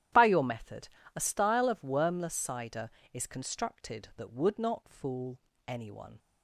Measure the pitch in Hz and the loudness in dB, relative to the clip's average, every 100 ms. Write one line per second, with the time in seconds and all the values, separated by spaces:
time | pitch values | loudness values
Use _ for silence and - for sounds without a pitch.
0 | _ 240 233 180 127 113 - 110 - - | _ 8 8 8 2 -4 -10 -14 -14 -20
1 | - - - - 208 233 254 214 135 135 | -14 -6 -4 2 2 4 2 0 -2 2
2 | 165 175 170 - - 123 117 113 110 - | 2 0 -4 -6 -6 -6 -6 -8 -10 -12
3 | _ 123 - 131 135 - - _ - 110 | _ -10 -8 -8 -8 -4 -6 _ -12 -12
4 | - - 104 120 175 214 226 226 _ - | -12 -14 -12 0 0 2 -4 -4 _ -8
5 | 139 127 127 123 _ _ - 123 110 107 | -6 -6 -8 -10 _ _ -10 -10 -10 -14
6 | 104 113 _ _ | -16 -18 _ _